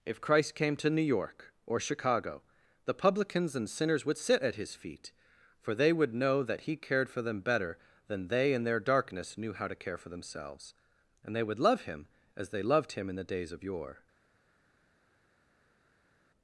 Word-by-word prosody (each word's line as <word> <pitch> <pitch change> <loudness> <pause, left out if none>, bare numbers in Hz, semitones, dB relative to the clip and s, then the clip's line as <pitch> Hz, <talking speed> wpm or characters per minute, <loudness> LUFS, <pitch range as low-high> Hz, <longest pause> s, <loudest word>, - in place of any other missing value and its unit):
If 115 - -6
Christ 155 0 +4
came 150 -1 +2
to 150 - +2
New 160 +1 +3
York 150 - -1
or - - 0
Chicago, - - -1 0.4
the - - -1
publicans 190 -5 +2
and 110 -6 -3
sinners 155 -4 +1
would 150 +2 0
sit 250 0 +4
at 105 - 0
his 100 -2 -7
feet! - - -13 0.5
For - - -3
they 150 +5 +6
would 150 -8 +2
know 135 +2 +3
that 135 - -3
he 155 - -3
cared 130 -3 +1
for 125 0 -5
them 115 -4 -4
better 120 -7 0 0.3
than 95 -4 -6
they 130 +5 +4
in 120 -3 0
their 115 -1 +2
darkness 105 -8 0
knew 110 0 -6
how - - -4
to - - -8
care - - -7
for - - -17
themselves, 70 -5 -12 0.5
and 105 - -8
they 115 - +1
would 110 -1 -4
love - - +5
him 75 -1 -10 0.3
as - - -8
they 95 - -4
loved 150 +3 +3
him 100 -2 -5
in - - -7
the 95 - -6
days 90 -2 -5
of 85 - -12
yore. 95 0 -8
125 Hz, 190 wpm, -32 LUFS, 100-150 Hz, 0.5 s, they